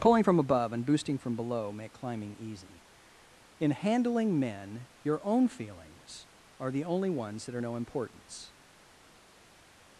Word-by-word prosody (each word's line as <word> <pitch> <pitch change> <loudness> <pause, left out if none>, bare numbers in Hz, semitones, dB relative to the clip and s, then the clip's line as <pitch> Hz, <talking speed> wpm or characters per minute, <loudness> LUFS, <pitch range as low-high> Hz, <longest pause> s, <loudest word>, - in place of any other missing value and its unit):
Pulling 230 -1 +9
from 190 -5 +6
above 125 -6 +3
and 120 0 -3
boosting 145 -1 +2
from 120 -2 -4
below 115 -3 -3
make 110 +1 -11
climbing 110 -5 -8
easy. 110 -5 -14 0.7
In 155 -2 +3
handling 220 - +2
men, 110 -1 -5 0.2
your 150 +1 +1
own 240 +4 +5
feelings 90 - -14 0.3
are 130 0 -4
the 140 +3 -2
only 185 +3 0
ones 110 - -4
that 130 - -10
are 120 - -3
no 120 0 -4
importance. 120 -3 -8
125 Hz, 145 wpm, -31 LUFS, 110-165 Hz, 0.7 s, Pulling